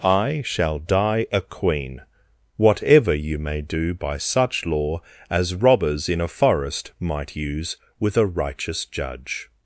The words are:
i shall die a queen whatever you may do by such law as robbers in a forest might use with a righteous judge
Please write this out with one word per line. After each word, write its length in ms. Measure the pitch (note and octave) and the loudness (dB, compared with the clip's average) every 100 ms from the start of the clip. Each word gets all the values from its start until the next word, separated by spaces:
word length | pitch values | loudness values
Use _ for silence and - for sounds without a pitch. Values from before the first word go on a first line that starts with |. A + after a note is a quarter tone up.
i 380 | F#2+ F#2+ A#2 D3+ | 4 2 2 -4
shall 360 | - - E2 D2+ | -6 -2 -2 -2
die 480 | D#2+ F#2+ G#2+ A2 A2+ | 0 0 2 -2 -2
a 100 | G2+ | -4
queen 600 | - - F#2 D2+ C2 C2 - _ _ _ _ - | -4 -2 -2 -2 -6 -12 -18 _ _ _ _ 4
whatever 560 | G#2+ G#2 C3+ D3+ G#2+ | 4 4 6 6 6
you 240 | D2+ D2+ D2+ | -2 -2 -4
may 240 | D2+ D2+ | -4 -6
do 320 | D2 D#2+ E2 | -4 -4 -2
by 240 | E2+ C#2+ D2 | -4 -6 -4
such 480 | - C3 B2+ - | -2 0 0 -2
law 360 | E2+ D2+ D2+ E2 - - - | -2 -2 -2 -4 -10 -20 -4
as 260 | F2 F2+ | -2 0
robbers 540 | F#2 B2 B2 D#2+ D2 - | 4 4 6 2 -2 -2
in 100 | E2+ | -2
a 80 | E2+ | -2
forest 640 | - C#3 E2 C#2 - - _ | 2 4 4 -2 -8 -12 _
might 360 | F2 D2 C#2+ | -4 -4 -6
use 420 | D#2 D2+ D2+ E2 - _ _ | -6 -6 -6 -8 -12 _ _
with 180 | G#2+ A#2 | 0 2
a 80 | |
righteous 600 | G#2 E2+ C#2+ C2 - E2 | 2 0 -4 -6 -8 -8
judge 680 | - - C2+ B1 B1+ - - _ | -8 -8 -8 -10 -10 -12 -12 _